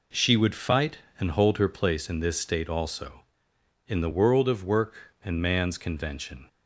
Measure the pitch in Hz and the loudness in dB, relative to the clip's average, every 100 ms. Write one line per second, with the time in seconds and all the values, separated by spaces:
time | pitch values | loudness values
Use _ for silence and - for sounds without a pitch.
0 | _ - - 117 107 - - 127 151 - | _ -2 2 4 4 0 0 2 0 -6
1 | _ - 92 73 104 104 98 - 92 80 | _ -6 -2 4 4 4 0 2 0 0
2 | - 82 82 82 - 82 82 82 80 - | -4 -2 -2 -4 -4 -4 -2 -4 -4 -6
3 | - - _ _ _ _ _ _ - 95 | -12 -16 _ _ _ _ _ _ -4 -2
4 | 85 85 110 131 127 110 92 107 110 - | 0 2 4 4 2 -2 0 0 0 -8
5 | - _ 98 85 85 90 90 87 90 78 | -20 _ -6 -2 0 0 -2 -4 -8 -6
6 | 76 71 - 65 65 _ | -8 -8 -12 -14 -18 _